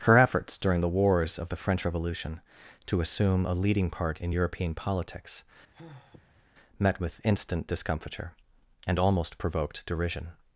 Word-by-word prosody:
Her 115 +1 +9
efforts 130 0 +5
during 90 -3 +2
the 85 +1 0
wars 95 -3 +4
of 85 0 -7
the 90 - -4
French 90 +2 -1
revolution 85 -2 -3 0.5
to 90 - +1
assume 95 +2 +3
a 90 - -1
leading 95 0 +1
part 80 -4 -4
in 85 0 -3
European 85 -1 -1
politics, 95 0 -5 1.4
met 95 -1 +2
with 85 -1 -5
instant 95 -6 +1
discomfiture, - - -3 0.6
and 90 -1 +1
almost 90 -2 +2
provoked - - -3
derision. 85 0 -3
90 Hz, 140 wpm, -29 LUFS, 85-95 Hz, 1.4 s, Her